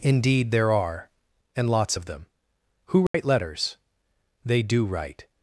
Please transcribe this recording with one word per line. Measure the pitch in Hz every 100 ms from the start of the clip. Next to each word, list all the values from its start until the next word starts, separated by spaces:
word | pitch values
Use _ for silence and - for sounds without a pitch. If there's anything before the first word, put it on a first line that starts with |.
"Indeed | 139 135 123 131 120
there | 113 110
are, | 107 87 85 - _ _ _ _
and | - 120
lots | 113 107
of | 95
them." | 82 73 85 _ _ _ _ _
"Who | - 185
write | 180 170
letters?" | 139 131 85 73 - - _ _ _ _ _ _
"They | 117 120
do | 107 120
write." | 107 87 73 - - _